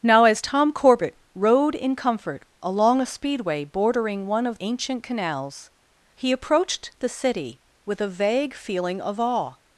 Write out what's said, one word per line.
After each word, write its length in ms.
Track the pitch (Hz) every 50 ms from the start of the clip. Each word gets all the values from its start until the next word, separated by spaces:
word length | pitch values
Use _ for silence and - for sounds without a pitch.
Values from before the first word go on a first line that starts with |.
| -
Now, 200 | 233 220 226 233
as 180 | 226 214 -
Tom 320 | - - - 277 294 302 302
Corbett 420 | - - 262 240 240 180 131 - _ _ _ _
rode 400 | 185 196 220 240 269 285 302 302
in 200 | - - 262 262
comfort 480 | 254 - 254 233 202 - 170 139 131 - _ _ _ -
along 380 | 180 190 202 214 233 247 262
a 40 | 254
speedway 600 | - - - - 285 285 254 208 175 151 147 147
bordering 600 | 147 - 190 202 226 240 247 220 214 202 196 196
one 220 | 196 208 226 247
of 100 | 240 226 - 180
ancient 400 | 214 240 247 - - 262 240 -
canals, 680 | - 247 233 185 165 151 135 135 139 - - - - _ _ _ _ _ _ _ _ _
he 160 | _ - 254
approached 600 | 254 254 - - 311 320 370 - - - - - _ _
the 100 | - 240
city 500 | - - - 262 233 196 143 120 120 _ _ _ _ _ _
with 140 | 202 202 -
a 80 | 208
vague 460 | 202 180 175 202 202 233 262 294 269 -
feeling 480 | - - - 196 180 180 175 180 190
of 180 | - - 202 214
awe. 360 | 233 240 247 220 156 127 127 _ _ _ _